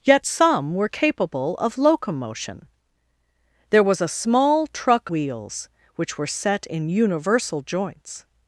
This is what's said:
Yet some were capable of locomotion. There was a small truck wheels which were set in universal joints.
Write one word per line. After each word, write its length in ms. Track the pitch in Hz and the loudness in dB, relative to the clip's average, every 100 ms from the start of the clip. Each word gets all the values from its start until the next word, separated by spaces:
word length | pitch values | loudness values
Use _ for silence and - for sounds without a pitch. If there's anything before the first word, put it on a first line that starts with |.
Yet 220 | - 269 | 6 4
some 480 | - - 330 240 143 | 4 2 2 2 -2
were 160 | 180 208 | -4 -4
capable 640 | - 302 - 175 135 135 - | 0 -2 0 -4 -2 -4 -2
of 200 | 233 247 | -4 2
locomotion. 880 | 294 320 - 143 117 110 - 95 - _ _ _ _ _ _ _ _ _ _ | 2 2 -2 -6 -6 -10 -12 -12 -18 _ _ _ _ _ _ _ _ _ _
There 140 | 214 | 4
was 180 | 196 190 | 4 2
a 60 | 170 | -2
small 600 | - 233 247 277 311 311 | -2 2 4 4 2 0
truck 440 | - - 233 - | -4 2 2 2
wheels 600 | 160 143 117 101 - - _ _ - | -4 -2 -6 -10 -12 -14 _ _ -6
which 200 | 165 - | -6 -4
were 100 | 196 | -6
set 400 | - 208 196 - | -4 -2 -2 -4
in 240 | 160 156 | -6 -2
universal 720 | 190 220 165 170 240 - 151 | 2 2 0 0 0 0 -8
joints. 640 | 139 180 190 - - - _ _ | -4 -4 -6 -10 -18 -18 _ _